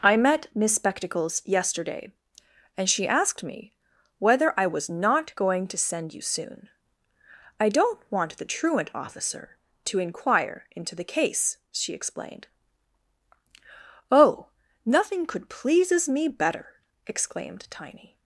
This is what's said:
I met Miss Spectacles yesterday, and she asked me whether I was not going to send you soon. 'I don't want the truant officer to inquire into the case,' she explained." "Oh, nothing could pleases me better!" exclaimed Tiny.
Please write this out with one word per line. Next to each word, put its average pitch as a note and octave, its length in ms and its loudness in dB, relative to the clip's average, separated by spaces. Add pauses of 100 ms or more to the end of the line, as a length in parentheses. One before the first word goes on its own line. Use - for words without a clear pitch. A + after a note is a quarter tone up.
I G3+ 140 8
met C#4+ 380 4
Miss G#3+ 180 2
Spectacles F3 720 -2
yesterday, F3+ 640 -4 (640)
and F#3+ 140 0
she G3 180 0
asked C#4+ 360 0
me - 300 -12 (440)
whether B3+ 420 2
I F#3+ 60 2
was D#3+ 240 -2
not F#3 480 0
going F#3+ 320 0
to F#3 100 -10
send E3 360 -6
you - 100 -14
soon. - 480 -8 (880)
'I G#3+ 120 2
don't G4 300 2 (100)
want F3 260 -2
the - 80 -10
truant D4+ 500 -2
officer - 600 -10 (280)
to G3 140 -2
inquire F3 760 0
into E3+ 220 -10
the E3+ 100 -8
case,' - 520 -2 (160)
she - 220 -6
explained." - 520 -12 (1600)
"Oh, C4 380 8 (360)
nothing F4 400 2
could - 240 -8
pleases F4 580 2
me D4 220 0
better!" - 460 -4 (320)
exclaimed - 640 -8
Tiny. - 440 -18 (100)